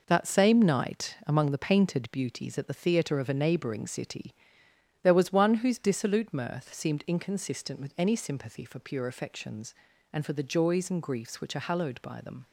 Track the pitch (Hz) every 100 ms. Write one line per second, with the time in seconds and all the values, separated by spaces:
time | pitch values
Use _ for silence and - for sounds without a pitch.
0 | _ 175 - - 202 233 190 131 - -
1 | - - - 151 147 139 - 196 190 135
2 | 117 135 127 - 127 127 - - 180 170
3 | 160 143 131 135 151 170 123 107 120 -
4 | 120 - - _ _ _ _ _ _ _
5 | 185 180 180 190 208 226 254 233 202 180
6 | 208 208 214 139 120 127 - - 160 147
7 | - 175 - 196 - 135 - 131 135 -
8 | 185 226 - 135 113 - 127 127 - 139
9 | 123 - 127 - - 110 110 _ _ _
10 | _ 151 147 147 131 170 165 180 180 180
11 | 147 123 117 - - 147 - 175 156 123
12 | - 120 - 127 131